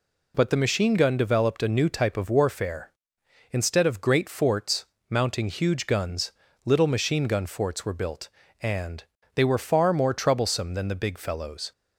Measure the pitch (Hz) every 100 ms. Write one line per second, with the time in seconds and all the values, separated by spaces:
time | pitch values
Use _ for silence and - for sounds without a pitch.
0 | _ _ _ - 127 139 135 - 220 214
1 | 139 127 110 117 113 - 110 110 160 -
2 | 113 104 98 123 143 - 92 80 - _
3 | _ _ _ _ _ 123 - 175 165 110
4 | - 139 185 - 143 104 - - - _
5 | _ 117 123 - 107 - 170 151 - 110
6 | 90 90 - _ _ _ - 147 156 123
7 | - 151 131 104 92 - 98 87 107 87
8 | 90 78 - _ _ _ 113 98 85 82
9 | - _ _ - 131 127 - 160 175 170
10 | 131 127 - 127 110 - 87 92 98 95
11 | 107 90 - 80 78 73 - _ _